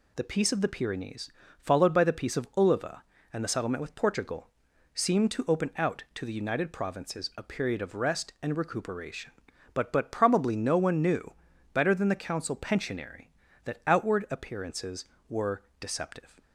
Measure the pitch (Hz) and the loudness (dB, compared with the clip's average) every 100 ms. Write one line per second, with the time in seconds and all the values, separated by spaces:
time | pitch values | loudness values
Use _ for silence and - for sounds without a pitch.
0 | _ - - 196 208 208 196 - 113 95 | _ -8 -4 0 0 0 -2 -2 -4 -4
1 | 92 - - _ - - - 143 180 170 | -6 -12 -16 _ -20 -14 2 6 6 6
2 | 170 165 123 - 120 - 190 127 - - | 4 2 -2 -2 -2 4 4 4 -2 -14
3 | _ _ _ 117 110 127 117 127 147 - | _ _ _ -6 -2 -2 0 -2 -4 0
4 | 214 160 95 82 - _ _ _ _ - | 0 0 -6 -8 -10 _ _ _ _ -4
5 | - 185 220 - 254 160 151 - 160 - | 2 4 4 2 0 0 0 0 -2 -2
6 | - - 120 110 104 120 170 - 98 92 | -14 -10 -6 -4 -2 -2 -4 -4 -6 -6
7 | - - 95 - - - 127 113 92 101 | -12 -10 -10 -10 -14 -2 0 0 -4 -2
8 | 131 165 - _ 147 151 160 113 101 90 | -2 -2 -6 _ -4 -2 -4 -6 -8 -10
9 | 85 - - _ _ _ - - 120 139 | -10 -12 -14 _ _ _ -6 -2 0 0
10 | - - 233 233 127 107 117 175 185 170 | -2 4 6 6 4 2 2 4 4 2
11 | 165 143 - - _ _ _ 135 160 190 | 2 0 -4 -20 _ _ _ 0 2 4
12 | 202 190 - 165 - 135 - 208 - 92 | 2 0 -2 -4 -4 -6 0 0 0 -8
13 | 73 - - _ _ _ - - - 180 | -10 -16 -20 _ _ _ -10 -6 2 2
14 | 214 208 202 131 - 110 92 - 92 90 | 4 0 -2 -10 -8 -8 -8 -8 -8 -10
15 | - _ _ 113 101 98 _ _ 98 - | -14 _ _ -2 -2 -4 _ _ -10 -8
16 | - - - - _ | -8 -10 -20 -20 _